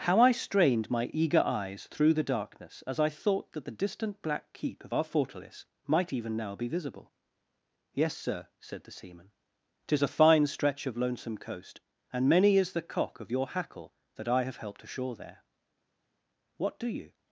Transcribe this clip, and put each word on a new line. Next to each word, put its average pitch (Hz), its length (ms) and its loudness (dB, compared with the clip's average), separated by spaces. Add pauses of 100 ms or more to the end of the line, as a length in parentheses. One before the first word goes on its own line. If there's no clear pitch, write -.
How 185 140 4
I 247 120 8
strained 143 580 2
my 120 240 0
eager 156 320 4
eyes 98 460 -4
through 156 240 4
the 151 80 0
darkness 107 640 -6
as 131 120 -4
I 151 80 2
thought 196 440 -2
that 147 140 -8
the 113 120 -10
distant 208 460 -6
black 151 280 -4
keep - 320 -8
of - 120 -6
our 139 100 0
fortalice 98 640 -4 (220)
might 170 260 0
even 113 240 -4
now 104 180 -4
be 117 140 -6
visible! 135 420 -8 (840)
'Yes, 156 220 0
sir,' 92 320 -6 (140)
said - 240 -12
the - 100 -16
seaman, 87 360 -18 (580)
''tis 143 120 2
a 139 160 -2
fine 156 300 8
stretch 143 400 -2
of 113 80 -4
lonesome 120 420 -4
coast, - 440 -10 (320)
and 127 160 2
many 190 280 6
is 185 140 0
the - 160 -6
cock - 320 -4
of 101 100 -12
your 131 200 -2
hackle 90 420 -8 (240)
that 110 140 -6
I 127 140 2
have 127 200 -8
helped 107 220 -12
ashore 127 320 -6
there.' 95 260 -16 (1120)
'What 190 200 -4
do 240 120 -6
you 92 240 -8 (180)